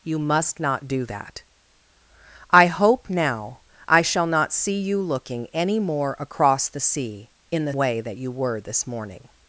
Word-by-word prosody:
You 160 -1 -4
must 155 +2 0
not 140 -3 -2
do 135 -2 -3
that. 100 -3 -12 1.1
I 175 0 +10
hope 205 +8 +2
now 130 - -3 0.3
I 165 +1 +7
shall 170 +1 +1
not 155 -2 +1
see 200 -1 0
you 200 0 -2
looking 130 -8 -6
any 180 +7 0
more 145 -8 -2
across 140 -2 +2
the 145 - -10
sea 120 -6 -2 0.2
in 165 -2 -2
the 145 - -4
way 130 -4 -1
that - - -10
you 130 0 -8
were 125 -4 -4
this 105 +6 -2
morning. 110 -7 -11
145 Hz, 170 wpm, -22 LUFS, 125-165 Hz, 1.1 s, I